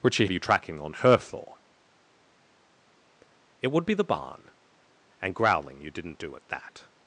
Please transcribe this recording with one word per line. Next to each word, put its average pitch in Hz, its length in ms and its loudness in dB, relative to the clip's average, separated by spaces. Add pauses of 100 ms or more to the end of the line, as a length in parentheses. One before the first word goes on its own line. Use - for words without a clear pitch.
Would 127 120 2
she 107 160 2
you 90 100 -2
tracking 82 400 0
on 76 140 -10
her 123 240 6
floor? - 400 -12 (2000)
It 127 60 -2
would 165 180 0
be 214 80 0
the 196 100 0
barn, 67 460 -6 (720)
and 95 120 -4
growling 76 460 2
you 76 100 -12
didn't 80 280 -12
do 71 180 -12
at - 120 -20
that. - 400 -14 (180)